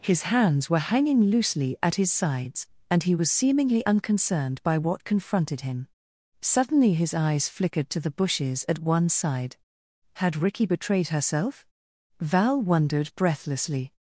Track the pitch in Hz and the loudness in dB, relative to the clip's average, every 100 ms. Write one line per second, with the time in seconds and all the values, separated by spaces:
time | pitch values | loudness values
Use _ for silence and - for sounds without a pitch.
0 | - 175 - 240 208 143 - 165 151 240 | 0 0 2 2 4 2 0 -2 2 0
1 | 294 262 202 233 214 156 131 - 175 185 | 4 4 4 2 0 -2 -4 0 -2 0
2 | 185 - 165 131 123 - - - _ 175 | -2 0 -2 -2 -6 -10 -14 -20 _ 0
3 | 180 170 165 - 262 277 269 226 208 208 | 2 2 0 2 2 2 2 0 2 0
4 | - 208 - 170 131 131 170 160 160 143 | 2 -2 0 -2 -2 -2 -2 0 0 -4
5 | - 208 - 196 151 139 131 127 131 _ | -2 -4 0 -2 -2 -4 -6 -6 -10 _
6 | _ _ _ _ - 247 262 294 240 165 | _ _ _ _ -2 0 2 4 4 4
7 | 170 165 156 147 - - 185 165 139 165 | 0 0 0 0 -4 -4 -2 -2 -4 -4
8 | 147 - 190 - 135 131 - 165 160 165 | -6 -2 -2 -2 -4 -4 -4 -2 0 0
9 | 170 - 160 127 127 - _ _ _ _ | 0 0 -2 -4 -6 -12 _ _ _ _
10 | _ - 180 151 185 - 214 175 - 196 | _ -4 -2 0 -2 0 -2 -2 0 -2
11 | 165 156 - 151 214 - _ _ _ _ | 0 -2 0 -2 -2 -6 _ _ _ _
12 | _ _ 156 185 226 277 185 165 147 147 | _ _ 0 2 2 0 2 2 2 0
13 | 151 - 180 151 151 135 - 135 131 _ | -4 -2 0 0 -4 -6 -4 -6 -6 _